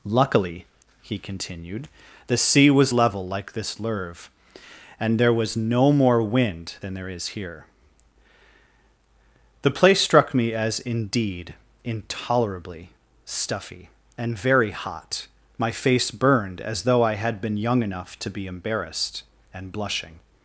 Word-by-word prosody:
"Luckily," 100 -7 +1 0.3
he - - -8
continued, 95 - -9 0.4
"the 120 - +1
sea 140 +4 +7
was 135 -2 +5
level 120 -6 +2
like 95 +1 -7
this 110 -2 -6
lerve, 95 -6 -6 0.7
and 110 0 0
there 120 -1 +5
was 115 -1 -1
no 120 +5 +3
more 130 -5 +5
wind 105 -7 -1
than 95 -1 -9
there 95 0 -9
is 85 -2 -6
here."... 90 -6 -11 2.0
The 140 - +4
place 185 +6 +6
struck 155 -7 +5
me 115 -2 +1
as 110 0 -1
indeed 110 -6 -4 0.3
intolerably 100 -6 -4 0.3
stuffy, - - -6 0.3
and 115 -1 -4
very 125 -2 +3
hot; - - -8 0.3
my 115 0 -2
face 125 0 +2
burned 110 -6 +2
as 110 -4 -5
though 125 0 +4
I 110 -2 +2
had 110 0 -4
been 105 0 -4
young 120 +4 +1
enough 95 -4 -8
to 110 - -6
be 100 0 -9
embarrassed 90 -1 -4 0.3
and 95 0 -13
blushing. 100 -6 -5
110 Hz, 135 wpm, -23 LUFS, 95-120 Hz, 2.0 s, sea